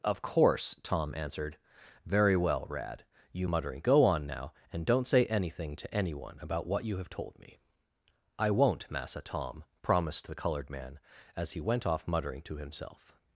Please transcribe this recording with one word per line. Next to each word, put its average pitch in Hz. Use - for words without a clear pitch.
"Of 101
course," -
Tom 78
answered. 76
"Very 98
well, 82
Rad. 57
You 90
muttering 73
go 139
on 80
now, 67
and 85
don't 127
say 127
anything 85
to -
anyone 73
about 82
what 98
you 104
have 92
told -
me." -
"I 107
won't, 104
Massa 69
Tom," 71
promised 87
the 80
colored 73
man, 67
as 85
he 80
went 113
off 80
muttering 71
to 76
himself. -